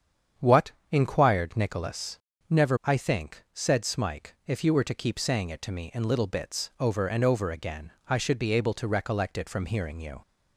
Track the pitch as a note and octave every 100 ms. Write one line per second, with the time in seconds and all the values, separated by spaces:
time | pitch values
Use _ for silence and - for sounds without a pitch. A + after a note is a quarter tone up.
0 | _ _ _ _ B2+ C3 - _ _ D3
1 | B2+ - C3+ F#2+ E2+ - G#2 F2+ E2 -
2 | - - _ _ _ D#3+ C#3+ B2+ - C#3
3 | - A2 D2+ - _ - - B2+ - -
4 | G2 D2 - _ - - D#3+ D#3 - -
5 | A#2+ - - A#2+ F2 D#2 - F2+ E2 A#2+
6 | A2 B2+ G2+ F#2 - - - _ B2+ G#2
7 | F#2+ A#2 B2+ A#2+ F#2 D#2+ F#2 D2+ D2+ _
8 | - B2+ - B2+ A#2 A2+ A2+ G2+ A2+ G2+
9 | - G#2 F#2+ - - G2 F2+ G#2+ D#2+ E2
10 | D#2 C2+ _ _ _